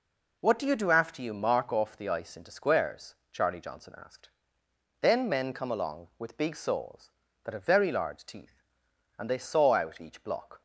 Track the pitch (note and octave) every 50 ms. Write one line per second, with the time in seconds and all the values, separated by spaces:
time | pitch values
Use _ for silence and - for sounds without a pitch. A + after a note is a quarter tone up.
0 | _ _ _ _ _ _ _ _ - G#3 A#3 A#3 D4 C4+ C#4+ A3 G#3 F3+ D#3+ D#3+
1 | D#3+ D#3+ - - B2+ A2+ G#2+ G2+ G#2 A2+ A#2+ B2 A#2+ - B2 A2 G#2+ - - _
2 | G#2 G2 F2 E2+ F2 - - F2 E2+ - - - - C#3 D#3+ C#3+ F#2+ D2 - -
3 | - - _ _ _ _ - - A2 F2+ F2+ F2 - D#2 B1+ - - - - -
4 | - - - _ - _ _ _ _ _ _ _ _ _ _ _ _ _ _ _
5 | - E3+ A3+ B3+ C4 A3 D3 C3 C3 C3 B2+ - C3 B2+ A#2 G2+ F2 D#2 D2+ E2
6 | F2 _ _ _ A#2 A2+ - - D3+ E3+ D3+ - - C3+ G#2+ D#2+ A1+ - - _
7 | - _ _ _ _ _ _ _ _ - G#2+ G#2 - - F3+ G3+ G3+ F3 B2+ G2
8 | E2+ D2+ D2+ - - - - G2+ B1+ _ _ _ _ _ _ _ _ _ _ _
9 | _ _ _ - G#2+ A2+ B2+ B2 - - - D#3+ D3 C3+ A#2 F#2+ E2+ D#2+ - -
10 | E2+ D#2 - - _ A2 F2+ - - _ - -